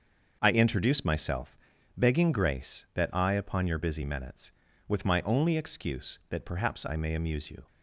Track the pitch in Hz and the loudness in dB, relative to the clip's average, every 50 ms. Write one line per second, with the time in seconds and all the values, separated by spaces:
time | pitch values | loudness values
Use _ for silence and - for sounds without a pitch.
0 | _ _ _ _ _ _ _ _ - 104 98 113 113 113 - 98 87 123 143 - | _ _ _ _ _ _ _ _ 2 4 6 6 6 6 4 2 2 2 2 2
1 | - 80 78 76 - - 69 64 64 - - - _ _ _ _ _ _ _ - | 2 0 0 0 0 -2 -4 -4 -6 -10 -18 -20 _ _ _ _ _ _ _ 2
2 | 107 123 127 160 175 170 135 107 92 76 67 65 64 - - - - _ _ 90 | 4 4 4 4 2 2 2 2 2 2 0 -2 -6 -6 -8 -8 -10 _ _ -2
3 | 85 - - 92 92 95 101 101 98 - - 92 92 87 82 78 82 82 78 78 | -2 0 0 0 0 2 0 -2 -2 -2 -2 -2 0 0 0 0 -2 -2 -2 -2
4 | 71 69 71 67 64 65 - - - - _ _ _ _ _ _ _ - 104 98 | -4 -4 -6 -6 -8 -10 -12 -14 -16 -16 _ _ _ _ _ _ _ -4 -4 0
5 | - 98 90 87 - 95 113 135 156 170 165 156 151 - - - - 90 67 64 | 2 2 2 2 2 2 2 2 2 2 0 -2 -2 -4 -8 -4 -4 -6 -6 -4
6 | - - - - _ _ 90 82 - - 87 92 113 117 - - - - 76 78 | -6 -10 -10 -12 _ _ -8 -8 -6 -6 -6 -2 -2 -4 -4 -4 -6 -4 -4 -2
7 | 80 80 80 80 82 80 78 76 73 - - - - _ _ _ | -2 -2 -2 -2 -2 -2 -4 -4 -6 -8 -12 -14 -18 _ _ _